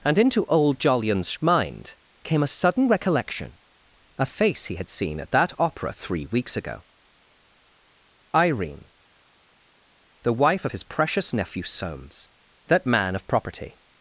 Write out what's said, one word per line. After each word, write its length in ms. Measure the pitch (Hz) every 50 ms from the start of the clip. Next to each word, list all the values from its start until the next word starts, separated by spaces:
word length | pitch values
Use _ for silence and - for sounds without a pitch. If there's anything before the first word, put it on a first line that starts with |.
| -
And 140 | 147 151
into 280 | 185 233 262 - 220 -
old 340 | - 156 160 151 147 135 -
Jolyon's 580 | - 147 127 123 110 110 101 95 87 - - -
mind 540 | 151 165 175 156 98 71 60 52 50 - - _ _ _ _ _ _
came 180 | - 160 151 143
a 140 | 139 -
sudden 300 | - - 180 - 254 269
recollection 640 | 247 220 180 - 190 165 127 110 - - - - - - _ _ _ _ _ _ _ _ _ _ _ _
a 80 | - 131
face 400 | - - - 220 214 - - -
he 100 | - 87
had 140 | 78 - -
seen 300 | - - 101 78 76 78
at 120 | 71 -
that 200 | - 131 165 175 -
opera 340 | - 160 160 - - - -
three 360 | - - - - 185 80 73
weeks 300 | 69 113 123 127 - -
ago 260 | 104 - - 55 - - _ _ _ _ _ _ _ _ _ _ _ _ _ _ _ _ _ _ _ _ _ _ _ _ _ _ _ _ _ -
Irene, 520 | 156 175 175 147 107 90 76 71 71 - - _ _ _ _ _ _ _ _ _ _ _ _ _ _ _ _ _ _ _ _ _ _ _ _ _ _
the 100 | - 120
wife 340 | 117 113 139 151 180 190 -
of 80 | 143
his 140 | - 98 -
precious 480 | _ - - 156 156 - 202 - -
nephew 300 | - 110 92 - - 92
Soames, 680 | 85 - - - 98 85 76 65 67 73 - - - _ _ _ _ _ _ _ _ -
that 180 | 160 185 -
man 280 | 123 120 107 95 92 92
of 120 | 95 -
property! 500 | - - 113 - - - - - - - _ _ _ _ _